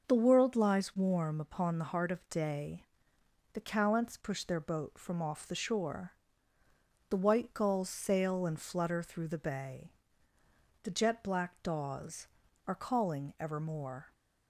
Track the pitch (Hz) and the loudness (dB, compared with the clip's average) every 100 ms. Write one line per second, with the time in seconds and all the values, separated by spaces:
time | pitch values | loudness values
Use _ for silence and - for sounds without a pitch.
0 | - 247 240 254 254 233 208 196 190 190 | 4 6 8 8 8 4 4 4 0 0
1 | 190 180 156 156 151 - 175 165 156 175 | 2 2 0 -2 -6 -2 -2 0 -2 -2
2 | 175 180 _ 170 156 147 151 170 _ _ | -2 -4 _ -2 -2 -4 -6 -10 _ _
3 | _ _ _ _ _ - - 214 208 226 | _ _ _ _ _ -12 -4 2 4 2
4 | 233 - - 196 - 170 156 156 143 - | 0 -8 -6 -6 -2 -4 -2 -4 -6 -10
5 | - 175 156 151 - 180 - 220 165 - | -6 -4 -4 -6 -8 -8 -2 -2 -2 -6
6 | 180 _ _ _ _ _ _ _ _ _ | -10 _ _ _ _ _ _ _ _ _
7 | _ 196 202 226 233 - 202 190 185 - | _ 2 4 4 2 0 2 2 -2 -6
8 | - 190 190 185 180 156 - 180 170 170 | 2 2 4 0 -2 -4 -4 -2 0 -2
9 | 170 - 160 160 160 135 135 131 170 _ | -4 -8 -6 -4 -4 -4 -8 -14 -18 _
10 | _ _ _ _ _ _ _ _ 220 175 | _ _ _ _ _ _ _ _ -6 2
11 | 220 233 196 185 175 _ 180 156 143 135 | 2 2 -2 -2 -2 _ -4 -2 -2 -6
12 | 156 - - _ _ _ - 185 - 247 | -10 -14 -16 _ _ _ -10 -8 -2 0
13 | 196 143 143 - 160 151 160 156 135 127 | 0 -2 -6 -8 -6 -4 -4 -6 -6 -10
14 | - _ _ _ | -14 _ _ _